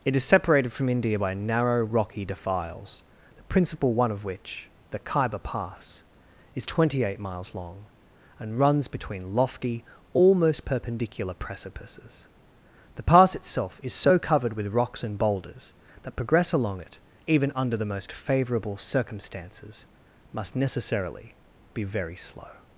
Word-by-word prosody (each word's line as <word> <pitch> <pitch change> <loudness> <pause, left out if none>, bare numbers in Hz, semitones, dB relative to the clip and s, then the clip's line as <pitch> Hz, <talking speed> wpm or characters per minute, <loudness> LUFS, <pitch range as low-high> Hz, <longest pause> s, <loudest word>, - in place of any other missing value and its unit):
It 135 -1 +1
is 135 - +3
separated 145 -8 +5
from 130 0 -1
India 115 -4 0
by 95 -2 -1
narrow 115 +3 +1
rocky 110 -2 -2
defiles, 95 -3 -6 0.3
the - - -26
principal 155 -8 +2
one 120 +1 +3
of 105 -1 -7
which, 95 -2 -9 0.2
the - - -6
Khyber - - -1
pass, - - -9 0.5
is - - -3
twenty 145 -6 +2
eight 100 -2 -3
miles 95 -2 -9
long, 90 +3 -12 0.5
and 110 +1 -8
runs 140 0 +4
between 95 -1 -9
lofty, 125 -2 -1 0.3
almost 180 -4 +5
perpendicular 115 -7 -5
precipices; - - -11 0.7
the - - -11
pass 185 +3 +8
itself 90 -1 -1
is 130 - -1
so 185 - +6
covered 145 -9 +1
with 105 -2 -6
rocks 120 +1 0
and 105 -4 -6
boulders 105 -4 -3 0.3
that - - -13
progress 165 +8 +3
along 100 -7 -1
it, - - -18 0.3
even 145 -3 +3
under 130 -3 -1
the 110 -2 -3
most 100 -3 -5
favourable 120 -6 -2
circumstances, 105 -7 -6 0.4
must 100 -4 -5
necessarily 120 - -1 0.4
be 110 - -5
very 95 -4 -5
slow. - - -9
115 Hz, 140 wpm, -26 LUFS, 100-135 Hz, 0.7 s, pass